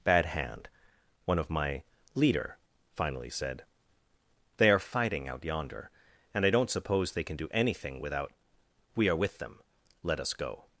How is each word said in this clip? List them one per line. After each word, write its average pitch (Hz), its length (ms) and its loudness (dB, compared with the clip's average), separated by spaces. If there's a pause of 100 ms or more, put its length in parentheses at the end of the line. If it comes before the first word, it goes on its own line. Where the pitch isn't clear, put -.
Bad 87 240 6
Hand, 64 420 -6 (560)
one 90 140 2
of 76 100 -4
my 71 340 -2 (320)
leader, 123 420 0 (380)
finally 65 340 -4
said," 65 340 -6 (960)
They 110 120 8
are 101 100 6
fighting 101 480 -4
out 67 160 -10
yonder, 73 480 -6 (420)
and 98 120 2
I 98 40 8
don't 120 200 4
suppose 95 420 0
they 85 120 -2
can 78 140 -6
do 78 140 -6
anything 92 480 -2
without 71 340 -6 (600)
we 107 140 4
are 85 60 4
with 95 240 -2
them. - 200 -10 (440)
Let 80 160 0
us 65 140 -6
go." 64 320 -8 (160)